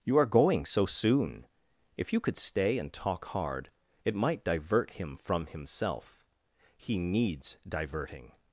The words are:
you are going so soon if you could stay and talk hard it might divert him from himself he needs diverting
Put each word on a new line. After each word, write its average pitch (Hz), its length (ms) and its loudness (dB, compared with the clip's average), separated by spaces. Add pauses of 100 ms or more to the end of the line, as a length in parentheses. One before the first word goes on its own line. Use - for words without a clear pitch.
you 127 140 4
are 147 80 8
going 113 400 6
so 101 220 2
soon 104 580 2 (500)
if - 160 -4
you 226 80 2
could - 180 -2
stay 107 420 0
and 73 120 -6
talk - 340 -4
hard 69 440 -4 (360)
it 110 100 0
might 131 300 0
divert 85 460 0
him 71 260 -8
from 85 300 -2
himself - 800 -6 (520)
he 113 200 -4
needs 90 600 -2 (100)
diverting 76 640 -6 (220)